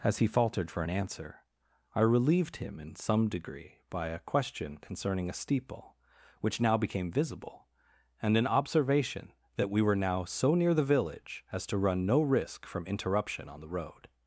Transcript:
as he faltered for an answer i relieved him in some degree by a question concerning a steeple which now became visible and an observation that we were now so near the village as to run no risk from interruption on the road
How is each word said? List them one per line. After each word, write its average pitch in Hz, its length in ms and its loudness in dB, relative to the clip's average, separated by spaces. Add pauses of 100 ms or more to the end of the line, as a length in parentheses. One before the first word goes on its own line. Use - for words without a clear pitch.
as 117 140 2
he 117 100 4
faltered 110 440 0
for 85 120 -4
an 80 80 -2
answer 90 540 -6 (500)
i 110 80 0
relieved 127 560 4
him - 220 -8
in - 160 -12
some 110 340 2
degree 82 500 -8 (120)
by 82 180 -4
a 82 120 -6
question 76 560 -4
concerning 92 520 -4
a 87 40 -6
steeple - 640 -6 (440)
which 107 200 -2
now 113 160 4
became 95 340 -2
visible 127 560 -6 (560)
and 110 140 4
an 117 100 4
observation 139 880 2 (240)
that 101 140 0
we 107 120 4
were 104 140 4
now 92 280 0
so 139 300 2
near 175 180 4
the 151 120 4
village 117 680 -2
as - 160 -4
to 104 100 -2
run 92 300 2
no 127 140 4
risk 135 440 0
from 82 220 -8
interruption 98 640 -2
on 76 120 -14
the 78 80 -12
road 85 400 -8 (180)